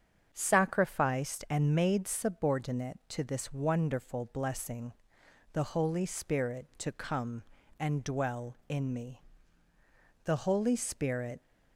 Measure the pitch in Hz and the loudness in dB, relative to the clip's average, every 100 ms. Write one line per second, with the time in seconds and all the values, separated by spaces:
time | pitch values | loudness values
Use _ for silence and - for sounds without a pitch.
0 | _ _ _ - - 196 190 - 185 - | _ _ _ -6 4 6 6 2 2 4
1 | 135 131 143 - - 147 147 151 180 196 | 2 2 -2 -8 -2 2 4 4 4 2
2 | 190 - 220 175 151 135 127 123 127 - | 0 -2 -4 0 0 2 0 -4 -4 -10
3 | _ - 135 135 - 139 147 160 160 131 | _ -6 -2 -4 -4 -2 2 2 2 0
4 | - 123 120 135 135 127 - 120 120 - | -4 -6 -6 -2 -2 -4 -6 -8 -8 -12
5 | _ _ - - - 160 139 165 160 165 | _ _ -20 -20 -6 -4 -2 0 0 0
6 | 185 - - 143 123 127 135 - 160 - | -2 -4 -2 0 0 -4 -12 -8 -6 -6
7 | - 143 120 117 - - _ - 151 147 | -4 -2 -2 -6 -12 -20 _ -6 -2 0
8 | 135 135 131 120 120 - _ 143 135 123 | 0 0 0 -2 -8 -12 _ -2 0 -2
9 | 120 127 - - _ _ _ _ _ _ | -6 -14 -20 -20 _ _ _ _ _ _
10 | _ _ - 156 185 196 220 240 - - | _ _ -2 0 2 2 4 2 -2 -2
11 | 139 123 120 120 _ _ _ | -2 0 -4 -8 _ _ _